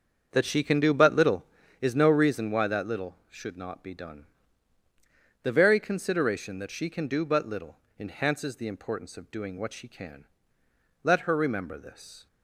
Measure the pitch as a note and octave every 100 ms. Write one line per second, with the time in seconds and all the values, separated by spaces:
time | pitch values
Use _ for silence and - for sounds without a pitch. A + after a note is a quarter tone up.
0 | _ _ _ C3 - D3+ C#3+ D3 D3+ C#3+
1 | D#3 C#3 D#3 F#2 - _ _ _ B2+ B2
2 | D#3 D3+ D3 B2 A2 A2 G#2+ G#2 G2 A2
3 | F#2 - _ - A2+ F2 F#2 - F#2 F2
4 | F2 D2+ D2 _ _ _ _ _ _ _
5 | _ _ _ _ C3 A#2+ G3 G#3+ - G3
6 | - F3 C3 F#2+ - F#2+ G2 - E3 F3
7 | C#3+ C#3 D#3+ D3+ A2+ G#2 D#2+ - _ _
8 | G2+ - C#3+ D3 D3 - A2 F#2+ - G#2
9 | F2+ - F2 A2 G2+ F#2 A2 - A#2+ -
10 | F2+ C#2 - _ _ _ _ _ _ _
11 | D3+ F3 - D#3 D3+ G#2 F2 D2+ - -
12 | - - _ _